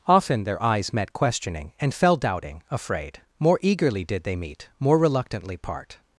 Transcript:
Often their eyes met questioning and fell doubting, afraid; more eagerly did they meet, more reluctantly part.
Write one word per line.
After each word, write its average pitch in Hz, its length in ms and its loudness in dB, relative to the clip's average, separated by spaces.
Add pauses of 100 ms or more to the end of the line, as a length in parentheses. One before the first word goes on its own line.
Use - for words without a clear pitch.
Often 175 360 4
their 98 180 -4
eyes 110 320 0
met 104 200 -4
questioning 85 680 -4
and 143 140 -2
fell 175 240 4
doubting, 87 540 -6
afraid; - 480 -6 (180)
more 165 240 4
eagerly 165 420 2
did 92 200 -4
they 98 120 -4
meet, 82 340 -10 (100)
more 139 180 4
reluctantly 120 600 0
part. - 420 -10 (180)